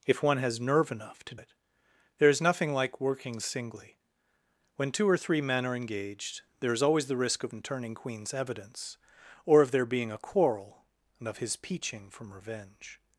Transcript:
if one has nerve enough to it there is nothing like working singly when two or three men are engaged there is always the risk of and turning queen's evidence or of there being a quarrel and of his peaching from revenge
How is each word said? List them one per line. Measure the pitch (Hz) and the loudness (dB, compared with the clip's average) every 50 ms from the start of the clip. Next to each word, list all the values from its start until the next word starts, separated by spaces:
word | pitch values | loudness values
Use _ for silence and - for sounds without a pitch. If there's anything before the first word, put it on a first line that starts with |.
| _ | _
if | - 127 - - | 0 0 2 2
one | 143 143 | 0 2
has | 127 131 123 113 117 | 2 0 -2 -4 -4
nerve | 120 131 139 156 156 - | -2 2 2 2 2 0
enough | 127 110 107 - - - - | -4 -10 -10 -16 -16 -18 -18
to | - 127 | -16 -16
it | - - _ _ _ _ _ _ _ _ _ _ _ _ _ _ _ | -16 -18 _ _ _ _ _ _ _ _ _ _ _ _ _ _ _
there | 151 147 | 6 6
is | 143 - | 6 6
nothing | 160 170 180 - 175 151 | 2 0 2 2 -2 -2
like | 143 131 131 127 - - | 0 0 0 -2 -2 -2
working | 135 135 135 135 - 131 117 110 | -2 -2 -2 -2 -6 -10 -8 -8
singly | - - - 131 120 117 107 104 101 - _ _ _ _ _ _ _ _ _ _ _ _ _ _ _ _ _ | -8 -6 -6 -8 -8 -8 -12 -16 -20 -20 _ _ _ _ _ _ _ _ _ _ _ _ _ _ _ _ _
when | - 139 139 | -4 -4 -4
two | - - 214 202 | 0 0 4 4
or | 180 | 4
three | 160 - - 170 151 | 2 2 0 0 0
men | 143 135 127 127 127 | 2 0 0 0 0
are | 127 123 | -2 -4
engaged | 123 123 110 107 101 98 101 101 101 - - - - _ _ _ _ | -4 -6 -6 -6 -6 -6 -8 -10 -10 -12 -12 -12 -14 _ _ _ _
there | 131 123 | 0 0
is | 117 113 | 2 4
always | 139 147 160 160 135 | 4 4 4 2 2
the | 131 135 | 0 0
risk | 123 127 120 - - - | 0 0 0 0 -2 -4
of | 113 | -8
and | 113 110 | -8 -12
turning | - - 143 131 120 113 113 | -8 -8 -8 -8 -6 -10 -10
queen's | - - 127 113 107 107 - - | -10 -10 -10 -10 -8 -10 -8 -6
evidence | 135 135 123 117 107 - 107 - - - - - _ _ _ _ - - - - - _ | -6 -4 -4 -6 -8 -10 -14 -16 -14 -14 -14 -14 _ _ _ _ -20 -20 -20 -20 -12 _
or | - 151 151 | 8 10 10
of | 143 127 | 10 8
there | 127 135 123 | 4 2 2
being | 117 127 123 120 110 | 2 0 -2 -2 -2
a | 107 - | -6 -10
quarrel | - - - 202 175 135 110 101 98 101 - - _ _ _ _ _ _ _ _ | -12 -2 2 4 4 4 2 -2 -6 -14 -20 -20 _ _ _ _ _ _ _ _
and | 113 110 | -8 -8
of | 104 - | -6 -6
his | 123 107 - | -6 -6 -6
peaching | - - - 185 165 - - 117 107 101 98 | -8 -6 -8 -8 -6 -6 -10 -10 -12 -16 -18
from | - - 117 101 | -18 -16 -16 -14
revenge | 98 95 95 110 110 107 101 95 104 _ - - - _ _ _ _ | -14 -14 -12 -10 -10 -10 -12 -18 -20 _ -20 -20 -20 _ _ _ _